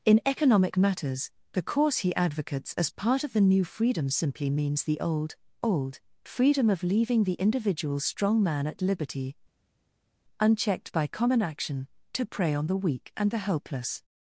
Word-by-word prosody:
In 215 0 +7
economic 250 - +4
matters 165 -9 +1 0.2
the 185 - 0
course 290 - +1
he 180 -2 0
advocates 150 -5 -2
as 170 -5 +1
part 255 +7 0
of 290 - -8
the 215 - +3
"New 190 -1 +5
Freedom" 220 - -1
simply 140 0 -1
means 145 0 0
the 155 -1 -1
old, 155 -1 -2 0.3
old 140 - -1 0.2
"freedom" 260 -3 +3
of 190 - -1
leaving 225 +5 +2
the 185 -3 -1
individual 195 - 0
strong 205 +8 +1
man 150 -7 0
at 155 +6 -6
liberty, 145 -8 -2 1.0
unchecked 215 -2 +2
by 160 -3 0
common 240 - +1
action, 145 -6 -4 0.3
to 255 - 0
prey 180 -8 -1
on 145 +1 -1
the 190 +3 0
weak 165 -10 -3
and 205 -1 +1
the 220 -2 -3
helpless. 150 - -3
185 Hz, 165 wpm, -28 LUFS, 150-215 Hz, 1.0 s, In